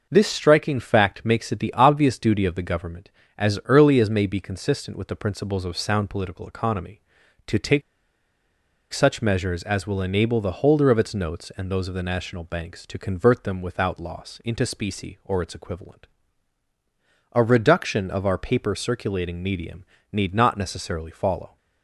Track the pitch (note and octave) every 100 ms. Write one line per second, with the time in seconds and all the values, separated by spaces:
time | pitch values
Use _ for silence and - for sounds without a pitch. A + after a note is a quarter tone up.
0 | _ E3+ G#3+ - - D3+ - C3 - A2+
1 | G2+ - A2+ A2+ - A2 A2 - C3+ D3
2 | C#3+ - A2+ G2+ F#2 F#2 F2 E2+ E2+ E2+
3 | _ _ _ - G#2 G2+ - C3+ D3 C3
4 | G#2+ G#2+ G2+ G2 - F#2 - G#2+ - G2+
5 | F#2+ G2 G#2+ G2 G2+ G2 F2+ E2+ - G#2
6 | G2+ G2+ F#2 - - - A2+ G2+ F2 G2+
7 | _ _ _ _ - G#2+ - D3 _ _
8 | _ _ _ _ _ _ _ _ _ -
9 | C#3 - A2 F#2+ F#2 F2 G2 G2+ G#2+ G2
10 | F#2 G2+ A2+ A#2 G2 - C#3 D3+ C#3 A2+
11 | G#2+ G#2 E2 E2 - - F#2+ F#2+ F#2 F#2
12 | F2+ F2+ - F2+ E2 E2+ E2 - - -
13 | - F#2 A#2+ B2 G#2 F#2 F2+ - F#2 -
14 | E2 E2 - - A#2 A#2 B2 - G#2 -
15 | F2 F2+ - F#2+ E2 - - F#2 - -
16 | _ _ _ _ _ _ _ _ _ _
17 | _ _ _ A#2+ A2+ B2 A2 F3 - A2
18 | F#2 G2+ G2 F2+ - B2 G#2+ G2 - B2
19 | A2 F#2+ F2 F2 F#2 F#2 E2 F2 - _
20 | _ G#2 F#2+ G2 A#2+ G2+ F#2+ G2 - E2+
21 | E2 - G2+ F2 - _ _ _